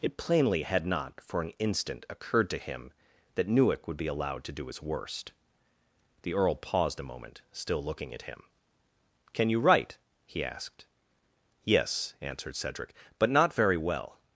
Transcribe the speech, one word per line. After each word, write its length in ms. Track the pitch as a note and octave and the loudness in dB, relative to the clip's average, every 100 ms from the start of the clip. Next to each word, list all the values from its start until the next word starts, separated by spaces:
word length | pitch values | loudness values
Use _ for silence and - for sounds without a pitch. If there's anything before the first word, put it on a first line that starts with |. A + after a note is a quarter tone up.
It 160 | - - | -4 -4
plainly 460 | - E3+ C3 F2 | 2 4 4 2
had 220 | D2 F#2 | 2 0
not 360 | E2+ E2+ C2+ - | 2 -2 -2 -12
for 200 | - F2+ | -4 -4
an 120 | E2 - | -4 -2
instant 460 | G#2+ F#2+ - B1 - | 0 0 -4 -8 -10
occurred 400 | - - A#2 G2+ | -14 0 2 2
to 80 | D2 | -2
him 340 | - B1+ B1 _ _ _ _ | -6 -10 -12 _ _ _ _
that 120 | - F2+ | -4 2
Newick 400 | A#2+ A#2+ C#2+ - | 4 4 2 -4
would 100 | D#2 | -4
be 100 | D#2 | -4
allowed 360 | D2 C#2+ C2+ | -2 -4 -6
to 60 | D2 | -8
do 160 | C#2+ C2 | -10 -10
his 140 | - | -8
worst. 500 | D#2 D2 G#1 - - _ _ _ _ _ _ _ _ _ | -6 -6 -6 -12 -12 _ _ _ _ _ _ _ _ _
The 100 | - | -4
Earl 220 | F#2 F#2 | 2 2
paused 440 | D#2 - F#2 D#2 C#2+ | 2 -2 0 0 -2
a 100 | C#2 | -10
moment, 320 | B1 A1+ - _ | -12 -14 -18 _
still 320 | - - D#2+ | -14 -4 -2
looking 300 | C#2+ D#2 C#2 | -2 -6 -8
at 100 | A#1+ | -10
him. 200 | - - - _ _ _ _ _ _ _ _ | -12 -14 -18 _ _ _ _ _ _ _ _
"Can 200 | - A2+ | 0 2
you 80 | A2+ | 4
write?" 380 | D3 E3 - - _ _ | 6 4 2 -16 _ _
he 180 | _ - | _ -6
asked. 420 | C2 B1 - - - _ _ _ _ _ _ _ | -6 -8 -12 -14 -20 _ _ _ _ _ _ _
"Yes," 520 | - G2 A#1 - - _ | 4 4 4 -6 -8 _
answered 360 | C#2 C2+ - | -10 -8 -10
Cedric, 400 | - C#2+ C#2+ C2 - - _ | -6 -6 -6 -10 -12 -20 _
"but 100 | A#2+ | 4
not 240 | C#3+ E3 | 6 4
very 240 | - G#2 E2+ | 4 4 4
well." 400 | E2 D2 - - _ | 0 -2 -6 -16 _